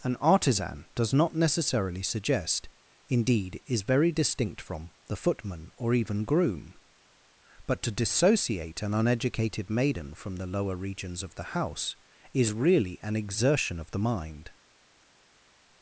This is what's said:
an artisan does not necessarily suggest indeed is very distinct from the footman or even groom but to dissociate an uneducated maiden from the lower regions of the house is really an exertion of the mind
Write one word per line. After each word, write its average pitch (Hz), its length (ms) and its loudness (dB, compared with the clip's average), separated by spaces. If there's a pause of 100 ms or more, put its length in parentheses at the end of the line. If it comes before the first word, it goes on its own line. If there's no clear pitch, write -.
an 127 120 0
artisan 107 680 2 (100)
does 117 180 2
not 156 220 4
necessarily 104 640 0
suggest 101 680 -2 (380)
indeed 110 580 2
is 110 180 -2
very 139 280 4
distinct 143 480 -2
from 82 320 -10 (160)
the 104 80 -4
footman 92 600 -2
or 120 180 0
even 107 320 0
groom 117 540 -2 (880)
but 127 160 -2
to 117 80 -2
dissociate 107 920 2
an 104 120 -2
uneducated 113 760 0
maiden 107 440 0
from 92 240 -8
the 92 100 -6
lower 95 280 -2
regions 92 460 -8
of 95 140 -10
the - 180 -10
house 131 420 -4 (380)
is 117 200 2
really 117 500 2
an 107 120 -2
exertion 107 640 0
of 78 120 -10
the 98 80 -2
mind 80 520 -2 (1300)